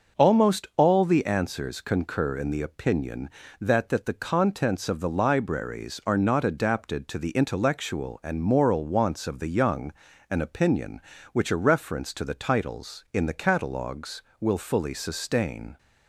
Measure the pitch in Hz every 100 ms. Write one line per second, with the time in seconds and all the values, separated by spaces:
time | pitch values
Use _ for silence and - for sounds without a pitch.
0 | _ - 151 226 214 190 - - 156 190
1 | 180 165 - 101 87 - 67 62 - 92
2 | 82 - 73 67 73 73 73 - 135 85
3 | 64 58 - - - - 101 117 - 127
4 | - - - 165 196 190 127 95 - 82
5 | 87 85 120 139 95 73 60 58 57 -
6 | - 101 98 135 110 76 107 113 - 73
7 | 71 80 82 - 139 92 131 151 - 78
8 | 65 58 78 80 85 131 139 85 76 101
9 | 107 76 - 65 80 92 127 69 67 -
10 | - - _ 90 73 - 170 101 53 53
11 | - - - 123 - 87 110 160 - 69
12 | 67 - 69 69 - 123 78 58 67 -
13 | _ 104 80 78 190 185 73 65 62 69
14 | 78 - _ _ 110 95 - 113 76 67
15 | - - - 127 87 57 57 - _ _